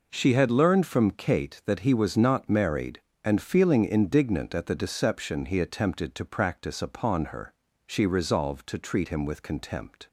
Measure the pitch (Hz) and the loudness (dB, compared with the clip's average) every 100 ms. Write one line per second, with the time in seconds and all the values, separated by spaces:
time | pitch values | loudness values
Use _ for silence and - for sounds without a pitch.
0 | _ - 143 123 131 120 165 190 165 131 | _ 0 2 4 4 4 4 4 2 2
1 | 107 - - 95 71 - - 101 135 117 | 2 0 0 0 -2 -8 -4 -2 0 2
2 | 101 110 123 135 - 107 92 71 64 - | 2 4 2 2 0 2 2 -2 -6 -12
3 | _ _ 107 104 - 180 185 131 95 107 | _ _ 0 0 2 4 4 4 4 2
4 | 95 143 131 87 58 85 - 95 101 - | 4 2 2 -2 -2 -6 -4 -4 -4 -2
5 | 113 - - 76 69 92 82 - 101 80 | -2 -2 -6 -6 -2 -2 -2 -2 -2 -2
6 | 76 - 87 - 95 - 85 - 78 - | -8 -8 -8 -2 -2 -2 -10 -8 -10 -4
7 | 120 87 73 58 52 _ _ _ - - | -2 -2 -4 -8 -14 _ _ _ -8 0
8 | 101 92 82 101 71 71 - - - 107 | 2 2 0 -2 -2 -6 -10 -10 -4 -4
9 | 80 78 73 76 - 78 - 71 - _ | -2 -4 -4 -6 -8 -8 -6 -10 -10 _
10 | - | -20